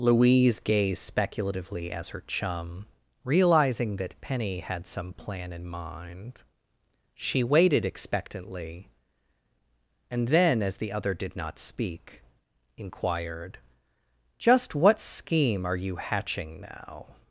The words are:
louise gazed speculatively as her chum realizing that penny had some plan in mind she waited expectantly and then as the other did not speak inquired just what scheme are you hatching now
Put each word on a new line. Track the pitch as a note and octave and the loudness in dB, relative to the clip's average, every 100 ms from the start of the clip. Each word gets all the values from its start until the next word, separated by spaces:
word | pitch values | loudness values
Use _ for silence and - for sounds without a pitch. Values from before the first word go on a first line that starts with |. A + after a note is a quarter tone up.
louise | A#2 A#2+ B2 B2+ B2 A#2 | 6 6 8 8 6 4
gazed | - G#2+ G2 F#2+ | 2 2 2 0
speculatively | - - G2+ - G2 F#2+ F2+ F2+ F2 | 0 0 -2 -2 -4 -4 -6 -8 -6
as | F2+ E2 | -6 -8
her | F2 | -10
chum | - - F#2+ E2+ E2+ F2 G2+ _ _ _ | -8 -6 -4 -4 -6 -10 -14 _ _ _
realizing | B2+ D#3+ F3+ D#3+ C#3 A#2 A2+ G2 | 0 4 6 6 4 0 -2 -2
that | F#2 - | -6 -8
penny | - C3 G#2+ F#2 | -6 -4 -2 -4
had | - F2+ - | -6 -6 -4
some | - F2+ | -6 -6
plan | - - F#2+ F2+ | -10 -8 -8 -8
in | E2+ F2 | -8 -8
mind | F2 E2 D#2+ F2 F2 A2+ - _ _ _ _ _ _ _ | -8 -10 -10 -12 -12 -14 -16 _ _ _ _ _ _ _
she | - - C3+ | -8 -2 0
waited | B2 D3 F#3 C#3 | 4 6 6 4
expectantly | F#2+ - - G2 - F#2+ F#2 F#2 E2 E2+ - _ _ _ _ _ _ _ _ _ _ _ _ | 2 -4 -2 -2 -4 -10 -8 -8 -8 -12 -16 _ _ _ _ _ _ _ _ _ _ _ _
and | B2 A#2 | -2 2
then | D#3 F3+ A#2 | 4 4 4
as | G2 - | 2 -2
the | G#2+ | -4
other | G#2 G2+ | -2 -2
did | F2+ F#2 | -2 -4
not | F#2 D#2+ - | -6 -8 -6
speak | - - G#2 E2 - - - _ _ _ _ - | -6 -4 -4 -6 -14 -20 -20 _ _ _ _ -12
inquired | G2 - F#2+ E2+ E2 E2 F#2 - _ _ _ _ _ _ _ _ | -12 -4 -2 -2 -4 -8 -10 -14 _ _ _ _ _ _ _ _
just | A#3 B3+ - | 4 4 4
what | C#3+ F3+ A3 | 4 4 6
scheme | - - - D#3+ C3+ G2+ F2+ | 2 0 0 2 2 2 -2
are | |
you | F#2 F#2+ F2 | -2 -4 -6
hatching | - G#2 - - D#2 E2 | -4 -4 -4 -6 -8 -12
now | - - - D2+ - - _ | -14 -14 -14 -14 -16 -20 _